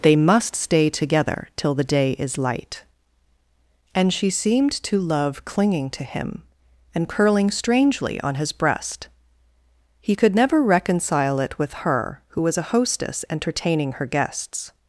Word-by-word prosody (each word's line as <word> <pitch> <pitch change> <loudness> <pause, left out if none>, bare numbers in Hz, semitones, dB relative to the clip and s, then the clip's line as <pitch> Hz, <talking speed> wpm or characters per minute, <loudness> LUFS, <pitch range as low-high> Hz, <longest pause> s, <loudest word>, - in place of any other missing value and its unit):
They 155 -1 +7
must 185 +10 +4
stay 155 -3 +3
together 155 0 -1
till 145 -2 -1
the 145 - +1
day 135 -1 +1
is 140 -1 -4
light. 125 -3 -4 1.1
And 185 0 +3
she 185 +3 0
seemed 225 +9 +2
to 205 - 0
love 145 -6 -2
clinging 195 -10 0
to 140 - -8
him 135 - -8 0.5
and 165 0 -1
curling 205 0 +3
strangely 250 +5 +1
on 140 -1 -3
his 150 +1 -2
breast. - - -2 0.9
He 205 - 0
could 215 -1 +4
never 270 +7 +5
reconcile 175 - +2
it 135 +2 -4
with 150 -1 -3
her - - -2
who - - -4
was 165 0 0
a 175 - -1
hostess 245 +2 0
entertaining 160 -2 -2
her - - -6
guests. - - -4
165 Hz, 150 wpm, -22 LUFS, 145-205 Hz, 1.1 s, They